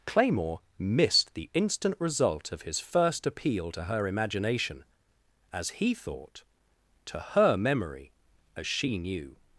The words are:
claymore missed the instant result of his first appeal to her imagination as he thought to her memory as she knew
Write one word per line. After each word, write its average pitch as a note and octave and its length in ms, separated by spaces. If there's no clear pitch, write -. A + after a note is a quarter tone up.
claymore G2+ 560
missed A2 560
the E2 200
instant F#3+ 460
result C3+ 520
of E2+ 100
his - 180
first - 460
appeal G2 460
to - 120
her G2+ 240
imagination G#2+ 760
as F2 180
he A#3 240
thought - 500
to E2+ 140
her F3+ 380
memory F2+ 540
as D#2+ 100
she B2+ 320
knew E2+ 380